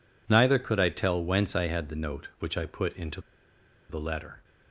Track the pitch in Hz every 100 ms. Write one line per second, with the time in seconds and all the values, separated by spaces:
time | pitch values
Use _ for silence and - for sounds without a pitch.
0 | _ _ - 110 127 135 - 98 90 -
1 | 98 90 85 95 104 90 87 85 73 78
2 | 78 73 - _ 82 - 80 - 90 -
3 | 85 85 - _ _ _ _ _ - 80
4 | 78 80 76 60 _ _ _